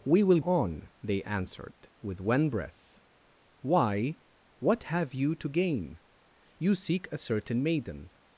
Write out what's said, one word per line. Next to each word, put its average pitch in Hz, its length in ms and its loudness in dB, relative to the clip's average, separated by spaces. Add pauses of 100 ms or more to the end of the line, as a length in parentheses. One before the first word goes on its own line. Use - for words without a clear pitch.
"We 175 200 6
will 180 160 6
on," 120 500 0 (140)
they 101 200 0
answered - 520 -6 (280)
with 95 180 -6
one 127 280 2
breath. - 500 -8 (600)
"Why? 127 560 0 (420)
What 180 260 0
have 165 280 -2
you 139 240 0
to 147 120 -6
gain? 135 500 -2 (580)
You 190 180 2
seek 180 360 -2
a 151 60 -8
certain 117 460 -2
maiden. 107 480 -4 (260)